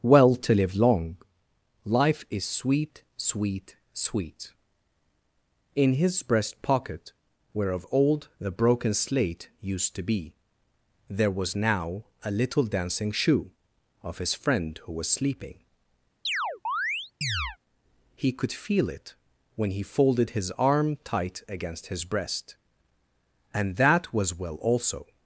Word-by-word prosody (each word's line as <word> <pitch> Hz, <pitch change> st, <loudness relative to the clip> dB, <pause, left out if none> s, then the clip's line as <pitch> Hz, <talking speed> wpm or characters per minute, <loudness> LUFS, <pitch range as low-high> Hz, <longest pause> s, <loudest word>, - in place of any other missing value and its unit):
Well 125 Hz, 0 st, +10 dB
to 120 Hz, -2 st, +3 dB
live 95 Hz, -2 st, +2 dB
long; 95 Hz, -7 st, +3 dB, 0.7 s
life 140 Hz, +8 st, +3 dB
is 100 Hz, -3 st, -3 dB
sweet, 140 Hz, +8 st, -1 dB
sweet, 100 Hz, -4 st, -2 dB, 0.2 s
sweet! -, -, -4 dB, 1.2 s
In 135 Hz, -2 st, +5 dB
his 180 Hz, +6 st, +2 dB
breast 110 Hz, -2 st, 0 dB
pocket, 135 Hz, -3 st, -1 dB, 0.4 s
where 105 Hz, -2 st, -1 dB
of 90 Hz, -1 st, -4 dB
old 145 Hz, +2 st, +3 dB
the 100 Hz, -, -4 dB
broken 115 Hz, +2 st, +2 dB
slate 105 Hz, -4 st, -1 dB
used 95 Hz, +1 st, -1 dB
to 95 Hz, -, -6 dB
be, 95 Hz, -5 st, -3 dB, 0.7 s
there 105 Hz, +1 st, +1 dB
was 95 Hz, -1 st, -3 dB
now 100 Hz, -2 st, -1 dB, 0.2 s
a 105 Hz, -, -3 dB
little 125 Hz, +7 st, +1 dB
dancing 100 Hz, -1 st, -2 dB
shoe 105 Hz, -, +2 dB, 0.5 s
of -, -, -9 dB
his -, -, 0 dB
friend 80 Hz, -1 st, -1 dB
who -, -, -11 dB
was 80 Hz, 0 st, -4 dB
sleeping. 135 Hz, +10 st, -1 dB, 2.6 s
He 130 Hz, -2 st, 0 dB
could 130 Hz, +1 st, -3 dB
feel 200 Hz, -3 st, 0 dB
it -, -, -12 dB, 0.4 s
when 105 Hz, -3 st, -1 dB
he 100 Hz, +1 st, -4 dB
folded 120 Hz, +2 st, +3 dB
his 100 Hz, -6 st, -3 dB
arm 145 Hz, +5 st, +3 dB
tight 95 Hz, -6 st, -4 dB
against 90 Hz, -5 st, -8 dB
his 90 Hz, -2 st, -4 dB
breast; 90 Hz, -, -4 dB, 1.0 s
and 100 Hz, -3 st, -2 dB
that 150 Hz, +6 st, +5 dB
was 95 Hz, -6 st, -1 dB
well 85 Hz, -4 st, -6 dB
also. 120 Hz, +1 st, 0 dB
105 Hz, 125 wpm, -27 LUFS, 95-130 Hz, 2.6 s, Well